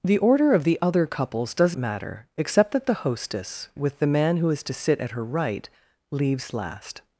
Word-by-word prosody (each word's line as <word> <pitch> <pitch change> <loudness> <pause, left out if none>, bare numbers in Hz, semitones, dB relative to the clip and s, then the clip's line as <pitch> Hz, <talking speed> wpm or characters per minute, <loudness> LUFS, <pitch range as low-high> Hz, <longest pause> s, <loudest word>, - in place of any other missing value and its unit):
The 200 +2 +4
order 265 +8 +5
of 175 - +4
the 165 +1 +2
other 175 -1 +3
couples 120 -6 -4
does 175 -2 +3
matter, 110 -1 -6
except 205 +7 +3
that 270 -1 0
the 245 - +3
hostess, 110 - -5
with 145 -1 -3
the 150 - +1
man 150 +4 +3
who 165 -1 +1
is 150 -1 -2
to 130 - -5
sit 155 +1 +1
at 125 - -5
her 120 -1 -6
right, 130 -4 -3 0.4
leaves 135 -2 -2
last. - - -8
150 Hz, 200 wpm, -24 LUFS, 125-175 Hz, 0.4 s, order